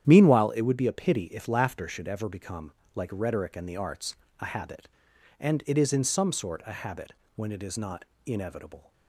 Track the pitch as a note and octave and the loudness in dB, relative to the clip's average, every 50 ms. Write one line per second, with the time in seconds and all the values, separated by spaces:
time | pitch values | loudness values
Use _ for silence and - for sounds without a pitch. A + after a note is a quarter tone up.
0 | _ C#3+ D#3 G3+ G3+ D#3+ B2+ A2+ G#2+ G#2+ - A#2 A2+ B2 B2+ B2 C3 A2+ - - | _ 10 10 12 12 10 8 6 6 2 0 -2 0 0 0 0 -2 -2 -2 -2
1 | - - E3 A2 F2 E2 - - - - A#2 A#2+ C3 C3 - - F2 - - - | -2 0 0 0 -2 -6 -10 -10 -6 -2 0 0 0 0 -2 -8 -10 -10 -10 -10
2 | E2+ E2 G2+ G2+ A2+ G2+ F2 F#2 - - F#2 E2 D#2 D2+ _ _ _ _ _ G#2+ | -8 -8 -8 -6 -6 -8 -8 -10 -12 -12 -12 -12 -12 -14 _ _ _ _ _ -8
3 | F2+ - G2+ F#2+ A2 A#2+ A#2 G#2 F#2 - - F2 F2 F2 F2 F#2+ G2 E2+ D2 - | -8 -6 -6 -4 -2 0 0 -2 -4 -4 -8 -10 -10 -8 -6 -6 -6 -6 -8 -8
4 | - - - _ _ _ _ - G#2 - - G#2+ - - - - _ - _ _ | -12 -12 -12 _ _ _ _ -12 -10 -8 -8 -8 -8 -10 -14 -18 _ -20 _ _
5 | _ _ _ _ _ - _ _ - D3+ D#3 C#3+ - - C#3+ D3+ D3 C3+ C#3 C3+ | _ _ _ _ _ -20 _ _ -4 -2 -2 -2 -2 0 2 2 2 2 2 0
6 | C3 - - F3 G3 F#3 D3+ - - F#2 E2 - - A2 G#2+ - - G#2+ F2+ - | 0 0 0 0 0 0 -2 -4 -6 -8 -8 -10 -10 -14 -14 -10 -10 -10 -10 -12
7 | - - - _ _ _ _ - A2 G#2+ G#2 F#2 G2+ F#2+ - A#2 G#2+ F#2+ F2 F2 | -14 -16 -20 _ _ _ _ -8 -8 -8 -8 -8 -10 -10 -8 -8 -8 -8 -10 -12
8 | - _ _ _ _ - A#2+ G2+ F#2+ F2 - - - F2 - - _ _ _ _ | -16 _ _ _ _ -6 -6 -4 -6 -8 -10 -14 -16 -16 -20 -20 _ _ _ _
9 | _ | _